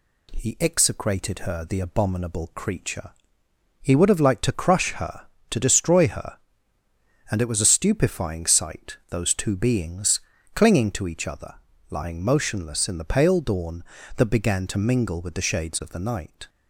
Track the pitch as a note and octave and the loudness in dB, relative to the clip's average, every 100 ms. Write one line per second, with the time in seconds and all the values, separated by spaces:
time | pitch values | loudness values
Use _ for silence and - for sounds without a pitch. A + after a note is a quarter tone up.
0 | _ _ _ - G#2+ - E3 - - - | _ _ _ -4 -4 -2 -2 2 0 2
1 | A2 F#2+ - F2+ - E2+ E2 F#2+ F2 - | -2 -2 -4 -6 -6 -6 -4 -4 -2 0
2 | G2 F#2 F2 E2+ E2 - - F2+ - - | 0 0 -4 -6 -8 -6 -6 -6 -8 -10
3 | - _ _ _ _ _ _ _ - C3+ | -14 _ _ _ _ _ _ _ 2 6
4 | G3 F3+ C#3 A#2+ - - - F#3 - - | 6 6 4 4 -2 0 2 2 2 -4
5 | D#2+ - - _ _ - C3 - - F3+ | -8 -10 -20 _ _ -2 2 2 6 6
6 | C#3+ - - - _ _ _ _ _ _ | 4 0 -12 -16 _ _ _ _ _ _
7 | _ _ - G#2+ A#2+ A2+ A2 - F#3+ G#3+ | _ _ -4 -2 0 2 2 4 2 2
8 | A2+ - E2+ E2 E2 - D#2+ - - - | 0 0 -6 -4 0 0 0 -12 -16 -20
9 | _ F2+ F2 - - F#2+ A#2+ A2+ D#2+ F2+ | _ -6 -4 -2 -2 0 0 0 -4 -4
10 | G#2 - _ _ _ - A3+ F3 G#2+ - | -2 -2 _ _ _ 4 6 6 2 -2
11 | F#2 D#2+ - C2+ - - _ _ _ E2+ | -6 -6 -8 -10 -16 -18 _ _ _ -8
12 | E2+ E2 G2 D3 - G2+ D#2+ D2+ - F2 | -6 -4 0 2 0 -6 -6 -4 -4 -4
13 | D#2+ C3+ E3 F#3 C3+ F#2+ E2 E2+ - - | -2 2 4 2 0 -2 -4 -10 -14 -20
14 | - - A2 A#2 A2 F#2+ F#2 G2+ G#2+ B2+ | -14 -2 2 2 2 -2 -2 -2 2 2
15 | G#2 E2+ F2 F#2 - F#2+ E2 - - F#2 | 0 -4 -6 -4 -2 -2 -4 -8 -8 -8
16 | G2+ A2+ - _ - _ | -6 -6 -8 _ -20 _